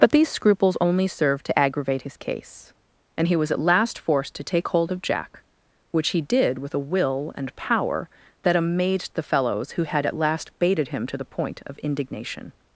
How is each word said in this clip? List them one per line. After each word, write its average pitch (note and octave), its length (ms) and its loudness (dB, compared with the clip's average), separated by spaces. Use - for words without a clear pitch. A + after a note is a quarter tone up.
But A#3 80 6
these D4+ 200 4
scruples G3 520 2
only F3+ 260 2
served C#3 380 0
to - 140 0
aggravate C#3 420 0
his - 160 -12
case; - 560 -10
and - 120 0
he F3 80 2
was D#3 160 0
at - 80 0
last F3+ 400 2
forced C#3+ 340 0
to - 100 -12
take - 260 -2
hold E3+ 220 0
of F#3 120 -6
Jack, - 400 -6
which D#3+ 180 0
he E3+ 120 0
did D#3+ 360 2
with C#3 160 -8
a D3 60 -2
will C#3+ 560 -2
and C3+ 200 -8
power A2+ 540 -2
that F3 140 4
amazed F3+ 580 0
the - 80 -2
fellows B2 520 0
who E3+ 100 -2
had D3+ 240 0
at - 100 -4
last D#3 400 -2
baited F3 300 0
him A#2+ 180 -4
to C3 120 -6
the C3 140 -8
point - 360 -6
of C#3+ 100 -12
indignation. C3+ 760 -6